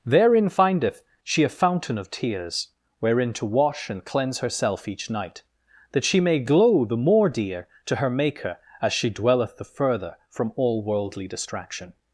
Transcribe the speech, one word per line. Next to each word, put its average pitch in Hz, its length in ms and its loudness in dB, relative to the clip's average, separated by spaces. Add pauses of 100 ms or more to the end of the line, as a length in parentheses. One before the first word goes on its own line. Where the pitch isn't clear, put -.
Therein 208 440 6
findeth 185 540 0 (200)
she - 200 0
a 135 60 2
fountain 180 480 0
of 98 120 -8
tears, 95 600 -6 (300)
wherein 117 340 2
to - 120 -6
wash 139 440 0
and 98 140 -10
cleanse 131 360 -4
herself 113 480 -4
each 101 220 -10
night, 104 340 -8 (480)
that 139 120 0
she - 160 2
may 175 200 2
glow 151 460 4
the 113 120 -2
more 190 320 4
dear 95 380 -4 (180)
to 143 100 -2
her 127 140 0
Maker 131 480 -2 (240)
as 107 120 0
she - 160 -2
dwelleth 113 480 0
the 101 60 -12
further 110 520 -4 (140)
from 113 260 -4
all 120 260 0
worldly 101 460 -4
distraction. 92 680 -12 (200)